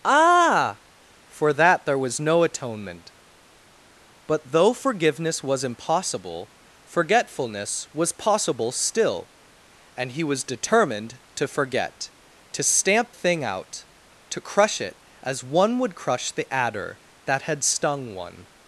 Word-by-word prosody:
Ah! 335 +3 +5 0.4
for 150 -1 0
that 170 +5 +5
there 140 -2 0
was 130 -1 -2
no 160 +3 +3
atonement; 105 - -5 1.2
but 155 0 -3
though 165 +8 +6
forgiveness 165 - -1
was 135 -1 -2
impossible, 115 - -4 0.3
forgetfulness 140 - -1
was 170 +3 0
possible 210 +2 0
still, - - 0 0.6
and 125 0 -5
he 165 +6 -4
was 140 -4 -2
determined 130 - 0 0.2
to - - -2
forget, - - -4 0.4
to - - -4
stamp 230 +5 +4
thing 175 -7 -1
out, 95 -7 -8 0.4
to - - -6
crush - - +2
it - - -9 0.2
as 130 0 -5
one 190 - +2
would 255 - -3
crush - - -3
the - - -6
adder 480 0 -3 0.3
that 135 -2 0
had 150 -5 -3
stung 140 -4 0
one. 90 -2 -14
155 Hz, 125 wpm, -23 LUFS, 125-205 Hz, 1.2 s, though